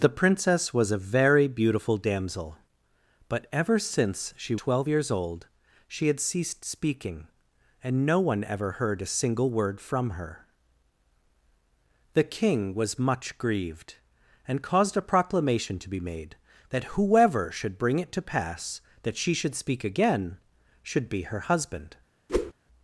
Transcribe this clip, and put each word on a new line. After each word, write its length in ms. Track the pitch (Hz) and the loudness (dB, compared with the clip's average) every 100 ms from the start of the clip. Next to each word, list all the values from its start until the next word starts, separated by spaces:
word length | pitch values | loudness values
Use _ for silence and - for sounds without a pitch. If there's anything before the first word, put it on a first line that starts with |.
The 80 | 143 | 4
princess 640 | - 185 185 - 175 - | 4 2 4 2 2 2
was 180 | 123 107 | 0 2
a 60 | 104 | 0
very 500 | 95 123 135 147 143 | 0 4 6 6 4
beautiful 480 | 120 110 107 - | 2 2 2 0
damsel, 600 | 107 110 98 92 92 80 80 _ _ _ _ _ _ _ | 0 0 -2 -4 -8 -10 -14 _ _ _ _ _ _ _
but 160 | 117 - | -8 -4
ever 240 | 143 165 220 | -2 2 2
since 560 | - - 107 92 - | 2 0 0 0 -10
she 200 | - - | -12 -4
twelve 340 | 110 - 127 143 | -4 0 0 2
years 240 | 151 139 | 0 0
old 380 | 101 87 85 - _ _ _ _ | -2 -2 -6 -14 _ _ _ _
she 200 | - 151 | 0 0
had 120 | 143 | 0
ceased 460 | - 180 165 - - | -2 -2 -4 -8 -12
speaking, 640 | - 160 131 101 80 78 _ _ _ _ _ | -4 -4 -2 -8 -10 -14 _ _ _ _ _
and 240 | 127 131 143 | -2 0 4
no 140 | 175 | 2
one 240 | 180 101 | 2 0
ever 280 | 104 101 101 | -2 -4 -4
heard 280 | - 117 98 | -2 -2 -2
a 160 | 95 - | -4 -2
single 340 | 127 113 131 | 0 0 0
word 300 | 113 101 101 | 2 0 -4
from 300 | - 131 123 | -4 -2 -2
her. 340 | 87 82 82 _ _ _ _ _ _ _ _ _ _ _ _ _ _ _ _ _ | -4 -10 -12 _ _ _ _ _ _ _ _ _ _ _ _ _ _ _ _ _
The 120 | 160 | 2
king 500 | 151 - 220 131 98 | 2 2 2 2 0
was 260 | 95 110 - | -2 -2 0
much 380 | 127 123 - - | 0 0 -4 -4
grieved, 560 | 120 101 90 78 - - _ _ _ _ - | 0 0 -2 -8 -18 -20 _ _ _ _ -6
and 160 | 135 | -4
caused 360 | - 180 202 202 | 2 4 4 0
a 40 | |
proclamation 760 | - 185 180 185 143 117 - 92 | 2 2 2 0 2 0 0 -8
to 120 | 95 | -6
be 100 | 95 | -6
made 360 | 87 82 80 - _ - _ | -6 -8 -12 -18 _ -20 _
that 320 | 131 - - | -6 -4 0
whoever 500 | 202 220 233 127 85 | 4 6 6 4 -4
should 280 | - 107 92 | -4 -6 0
bring 220 | 120 147 | 0 0
it 120 | 175 | -2
to 100 | - | -8
pass 600 | - 151 85 87 - - _ _ | -2 -2 -2 -8 -10 -12 _ _
that 120 | - - | -6 -2
she 160 | - | -2
should 240 | 160 151 127 | -2 -2 -4
speak 260 | - 127 | -4 -4
again, 540 | 104 95 226 123 90 92 _ _ _ _ | -2 2 2 2 -4 -10 _ _ _ _
should 260 | - 151 117 | -4 -4 -2
be 140 | 101 | -6
her 180 | 85 104 | -4 -8
husband. 560 | - 175 - 85 76 - _ _ _ - - - _ _ | 0 0 0 -8 -12 -20 _ _ _ -2 -2 -12 _ _